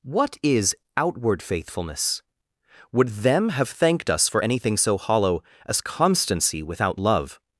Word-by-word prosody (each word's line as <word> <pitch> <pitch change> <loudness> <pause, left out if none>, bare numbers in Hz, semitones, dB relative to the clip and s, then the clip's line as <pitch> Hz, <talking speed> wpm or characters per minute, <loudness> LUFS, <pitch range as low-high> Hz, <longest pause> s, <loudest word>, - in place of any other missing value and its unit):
"What 275 - -1
is 120 -10 +3 0.2
outward - - -1
faithfulness? 85 -4 -3 0.7
Would 125 +1 +3
them 130 - +1
have - - -1
thanked 165 -1 +1
us - - +5
for 110 -1 +1
anything 110 -2 -1
so 100 0 +3
hollow 100 -5 0 0.2
as - - 0
constancy 155 - +1
without 90 +4 -3
love?" 95 -9 0
110 Hz, 135 wpm, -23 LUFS, 95-135 Hz, 0.7 s, us